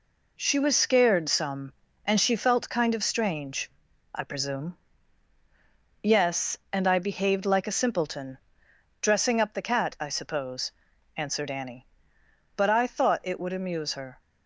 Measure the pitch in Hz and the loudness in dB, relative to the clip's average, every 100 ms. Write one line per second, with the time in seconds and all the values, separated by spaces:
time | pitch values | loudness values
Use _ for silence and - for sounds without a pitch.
0 | _ _ _ _ - 277 285 277 - 254 | _ _ _ _ -2 0 2 2 4 6
1 | 240 185 156 - 151 139 139 _ _ _ | 6 4 2 -2 -2 -4 -8 _ _ _
2 | - 214 - 226 254 240 - 240 233 226 | 0 2 2 2 2 2 0 0 0 0
3 | - - 214 156 139 - - _ _ _ | -2 0 -2 -2 -6 -8 -8 _ _ _
4 | _ - 139 143 139 135 160 - _ _ | _ -10 -8 -4 -4 -4 -6 -10 _ _
5 | _ _ _ _ _ _ _ _ _ _ | _ _ _ _ _ _ _ _ _ _
6 | 208 214 175 165 - - _ 190 185 185 | 2 4 4 0 -4 -8 _ 0 2 2
7 | 185 185 196 196 196 196 196 - 247 202 | 0 -2 0 0 2 0 0 -2 0 0
8 | 151 147 135 135 _ _ _ _ _ _ | -2 -4 -10 -12 _ _ _ _ _ _
9 | - 208 - 226 214 - 190 233 175 - | 0 2 2 2 0 -2 -2 0 0 -4
10 | 147 - - 151 131 127 - _ _ _ | -6 -6 -4 -4 -4 -6 -8 _ _ _
11 | _ - 147 - 143 135 127 123 _ _ | _ -8 -6 -4 -4 -6 -8 -12 _ _
12 | _ _ _ _ _ - 196 220 247 - | _ _ _ _ _ 0 2 4 2 2
13 | 247 175 185 180 180 185 185 165 147 139 | 2 2 -2 -4 -4 -4 -4 -4 -4 -6
14 | 131 127 _ _ | -10 -16 _ _